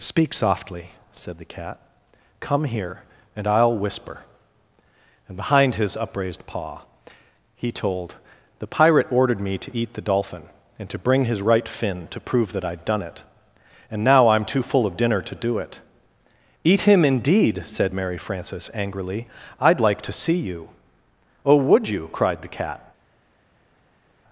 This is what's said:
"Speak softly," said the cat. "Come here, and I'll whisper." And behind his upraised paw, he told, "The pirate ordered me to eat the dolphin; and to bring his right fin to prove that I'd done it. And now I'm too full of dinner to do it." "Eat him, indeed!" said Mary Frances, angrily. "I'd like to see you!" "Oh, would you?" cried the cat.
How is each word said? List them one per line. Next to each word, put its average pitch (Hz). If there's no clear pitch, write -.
"Speak -
softly," 87
said 87
the 85
cat. 87
"Come 147
here, 107
and 104
I'll 113
whisper." -
And 92
behind 139
his 101
upraised 95
paw, 78
he 120
told, 92
"The 107
pirate 156
ordered 123
me 98
to -
eat 117
the -
dolphin; 98
and 98
to -
bring 131
his 110
right 113
fin 90
to -
prove 117
that 92
I'd 85
done 107
it. 85
And 107
now 127
I'm 107
too 123
full 120
of 90
dinner 117
to -
do 117
it." -
"Eat 196
him, 190
indeed!" 131
said 95
Mary 92
Frances, 90
angrily. 98
"I'd 156
like 107
to -
see -
you!" 90
"Oh, 143
would 160
you?" 82
cried 87
the 85
cat. -